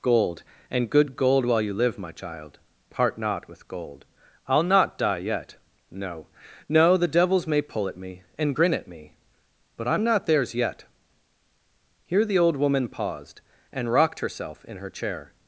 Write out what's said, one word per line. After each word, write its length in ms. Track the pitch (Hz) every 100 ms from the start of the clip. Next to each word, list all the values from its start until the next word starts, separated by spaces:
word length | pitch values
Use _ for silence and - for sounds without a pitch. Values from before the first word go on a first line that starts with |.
"Gold, 400 | 127 120 98 85 - - _
and 180 | 127 117
good 260 | 147 147
gold 300 | 123 131 135
while 160 | 120 113
you 140 | 107
live, 240 | 101 120 104
my 120 | 85
child, 460 | - 90 80 76 - _ _ _
part 300 | - 123 110
not 280 | 110 92 -
with 200 | 85 _
gold. 360 | 90 80 69 - _ _ _ -
I'll 160 | 135
not 340 | 175 196 113 -
die 220 | 110 90
yet 380 | 95 101 76 - _ _ _
no, 340 | 98 98 82 - _ - - -
no, 300 | 156 165 185
the 100 | 165
devils 380 | 160 175 185
may 160 | 143 147
pull 260 | 143 110 95
at 100 | 90
me, 260 | 92 92 _
and 200 | - 151
grin 200 | 135 175
at 140 | 120 -
me, 280 | 82 76 _ _ _ _ _ _
but 140 | - 117
I'm 160 | 170
not 200 | 226 220
theirs 300 | - 151 123
yet." 300 | 117 117 - - _ _ _ _ _ _ _ _ _ _ _
Here 180 | _ 185
the 160 | 214 185
old 160 | 170
woman 320 | 143 143 139 123
paused, 540 | - 101 78 73 - _ _ _
and 180 | 135 120
rocked 300 | 123 156 -
herself 420 | 113 - 82 76
in 140 | - 101
her 120 | 95
chair. 440 | - 110 85 73 _